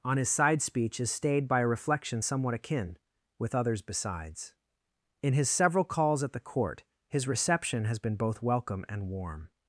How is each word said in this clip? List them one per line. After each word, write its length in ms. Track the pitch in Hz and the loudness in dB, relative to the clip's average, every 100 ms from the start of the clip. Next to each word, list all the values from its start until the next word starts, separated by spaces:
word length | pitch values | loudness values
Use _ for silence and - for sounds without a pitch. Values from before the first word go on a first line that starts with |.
On 140 | 127 135 | 0 0
his 120 | 127 | 2
side 340 | - 147 156 | 4 4 4
speech 360 | - 123 113 - | 0 -2 -2 -2
is 120 | 123 | -4
stayed 360 | - 151 143 131 | -2 0 0 2
by 120 | 127 | 2
a 80 | 120 | 4
reflection 560 | 117 - 151 - 117 | 2 0 0 0 -4
somewhat 320 | - 135 127 | -2 0 0
akin, 440 | 117 - 151 90 85 _ _ _ _ | -2 -2 -2 -2 -8 _ _ _ _
with 160 | 117 | -2
others 280 | 127 120 110 | 0 2 0
besides. 720 | - 98 107 87 80 78 - _ _ _ _ _ _ _ | -2 -6 -4 -6 -8 -12 -16 _ _ _ _ _ _ _
In 120 | 143 | 2
his 160 | 135 135 | 2 2
several 340 | - 180 185 | 4 4 4
calls 400 | 175 - 156 147 | 0 2 2 2
at 80 | 135 | -2
the 80 | 120 | -6
Court 440 | - 135 95 - _ _ _ | -4 -2 -2 -4 _ _ _
his 180 | 143 131 | -2 -2
reception 560 | 127 - 170 - 120 | -2 2 0 0 -2
has 160 | 110 110 | -2 -2
been 160 | 113 107 | -2 0
both 260 | 113 110 | -2 0
welcome 440 | 120 123 - 95 92 | 0 0 -2 -8 -6
and 220 | 104 95 | -8 -6
warm. 400 | 95 90 78 82 _ | -6 -6 -10 -14 _